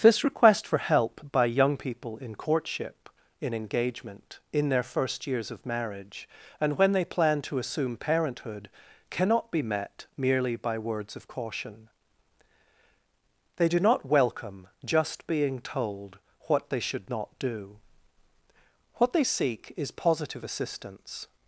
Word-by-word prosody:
This 225 -1 +9
request 225 -6 +7
for 155 - +1
help 115 -4 +2
by 125 -2 +5
young 135 +4 +4
people 120 -4 -7
in 115 -3 -10
courtship, 155 +8 -2 0.3
in - - -3
engagement, 115 -1 -4
in 145 -1 +1
their 130 -2 +3
first 130 +2 -3
years 125 -6 -2
of - - -11
marriage, 105 -5 -6 0.3
and 150 -1 +1
when 195 +3 +5
they 190 -2 +2
plan 155 -5 +2
to 135 -1 -3
assume 125 -1 -3
parenthood, 125 -10 -2 0.4
cannot 225 +5 +2
be 160 - +1
met 105 -5 -5
merely 130 -2 +2
by 115 -1 -3
words 110 -2 -5
of - - -14
caution. 110 -2 -8 1.7
They 170 - +5
do 175 +1 +2
not 215 - +4
welcome 120 -9 +1 0.2
just 160 -1 0
being 145 -5 0
told 100 -6 -6 0.3
what - - +1
they - - -1
should 95 - -4
not 110 -4 -4
do. 110 -6 -5 1.3
What 240 +1 +5
they 315 -5 +3
seek 120 - -1
is 145 -5 -4
positive 165 -4 -1
assistance. - - -7
130 Hz, 140 wpm, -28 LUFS, 115-155 Hz, 1.7 s, This